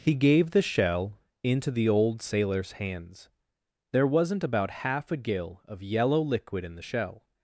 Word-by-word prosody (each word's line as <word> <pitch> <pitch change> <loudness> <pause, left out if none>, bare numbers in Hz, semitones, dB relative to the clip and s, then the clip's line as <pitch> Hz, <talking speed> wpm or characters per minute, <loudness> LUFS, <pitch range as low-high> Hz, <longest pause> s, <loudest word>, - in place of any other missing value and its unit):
He 155 -2 +3
gave 145 +5 +6
the 200 +3 +4
shell 90 - 0 0.3
into 130 +2 0
the 115 -4 0
old 110 +1 +3
sailor's 95 -3 -1
hands. 95 -2 -9 0.6
There 135 +2 +5
wasn't 170 +7 +1
about 100 -5 0
half 145 +5 -4
a 165 - -1
gill 95 - -5
of 105 -3 -14
yellow 120 +9 +2
liquid 115 -10 -3
in 85 -2 -11
the 85 - -15
shell. - - -6
115 Hz, 170 wpm, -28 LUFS, 95-140 Hz, 0.6 s, gave